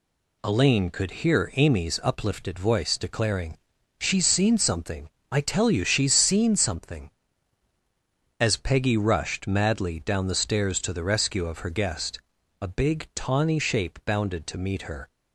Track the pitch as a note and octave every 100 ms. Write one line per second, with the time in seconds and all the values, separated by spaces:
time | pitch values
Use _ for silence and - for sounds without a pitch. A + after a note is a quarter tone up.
0 | _ _ _ _ G2+ G#2+ C#3 A2+ F2+ -
1 | - - E3 C#3 - - D3+ G#2+ E2 -
2 | - - G#2 - - F2 G2 A2+ - -
3 | - - A2 G2 E2 D#2 _ _ _ _
4 | - F#3+ E3+ - G3+ A#3 - F2 - E2
5 | D#2 _ _ C#3 - E3 A#3 B2+ F2 -
6 | C3+ - - G3 A#3 G3+ - F2+ - D#2+
7 | C#2+ _ _ _ _ _ _ _ _ _
8 | _ _ _ _ A2+ - - C3+ B2+ A2+
9 | G#2 F#2 D2 - - G2 G#2+ A2+ F2+ E2
10 | - G2 F#2 F2 - G#2+ G2 F2+ - E2+
11 | E2+ G#2+ - G2 E2+ E2 F2+ E2 G2 D#2+
12 | - - _ _ _ _ G2 F2+ C#3 D#3+
13 | - - - C3+ D#3+ D#3 - A#2 E2+ -
14 | - G#2 G#2 F2 - F2+ F#2+ F#2+ - E2
15 | F2 _ _